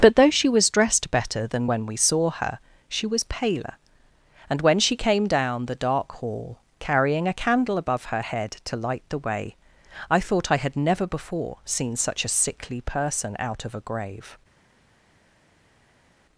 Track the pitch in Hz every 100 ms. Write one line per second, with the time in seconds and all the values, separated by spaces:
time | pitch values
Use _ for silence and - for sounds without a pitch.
0 | 214 233 285 - 277 233 - 208 220 -
1 | - 127 - 110 113 120 120 117 110 107
2 | - 156 165 - - - _ _ _ -
3 | 214 226 - - 233 156 - - _ _
4 | _ _ _ - - 143 160 175 - 247
5 | 226 208 202 151 127 120 123 123 127 135
6 | - - 120 110 123 120 _ _ - 139
7 | 139 151 180 185 - 247 240 190 151 123
8 | - 113 113 117 107 - - 120 117 127
9 | _ 147 127 104 104 - _ _ - -
10 | - 170 - 147 - 143 139 139 147 185
11 | 185 160 - 170 123 - - - 123 117
12 | - - 123 - - - - 123 - 143
13 | 147 - 107 101 123 110 113 113 - 113
14 | 101 101 - - _ _ _ _ _ _
15 | _ _ _ _ _ _ _ _ _ _
16 | _ _ _